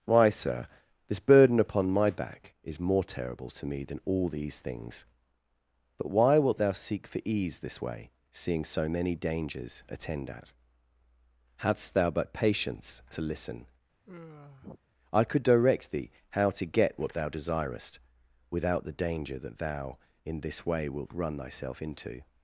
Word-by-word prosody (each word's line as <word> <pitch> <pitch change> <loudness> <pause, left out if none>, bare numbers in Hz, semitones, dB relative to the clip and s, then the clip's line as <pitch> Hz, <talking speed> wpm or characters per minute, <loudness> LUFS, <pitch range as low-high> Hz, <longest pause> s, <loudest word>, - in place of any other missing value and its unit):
"Why, 115 -1 +8
sir, - - -1 0.4
this 105 - -2
burden 135 0 +10
upon 100 -3 +2
my 105 +2 +4
back 95 - -8
is 80 0 -9
more 95 +2 +2
terrible 60 -6 -7
to - - -8
me 70 0 -5
than - - -10
all 95 -2 +1
these 75 -2 -4
things." 65 -3 -8 0.9
"But - - -6
why 120 +9 +7
wilt 140 -3 +3
thou 105 -1 +3
seek 100 +1 -1
for - - -5
ease 100 -8 -1
this - - -5
way, - - -8 0.2
seeing 85 -3 -2
so 80 +1 0
many 85 +1 -1
dangers 80 -7 -5
attend 70 -6 -7
at? - - -14 1.1
Hadst - - 0
thou 85 - +4
but - - -3
patience 105 - 0
to 80 - -5
listen, 65 -6 -4 1.4
I 110 +2 +6
could 140 +2 0
direct 125 +1 +5
thee - - -5 0.2
how 100 0 +3
to 95 0 -3
get 80 - +2
what - - -4
thou 75 -2 -3
desirest, 80 -3 -4 0.5
without 85 0 -1
the 80 - -8
danger 75 -4 -4
that - - -12
thou 70 -5 -6 0.3
in 80 -1 -6
this - - -3
way 80 -4 -1
wilt 70 0 -8
run 80 -4 -4
thyself 65 0 -7
into." 75 -2 -9
80 Hz, 160 wpm, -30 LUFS, 75-100 Hz, 1.4 s, burden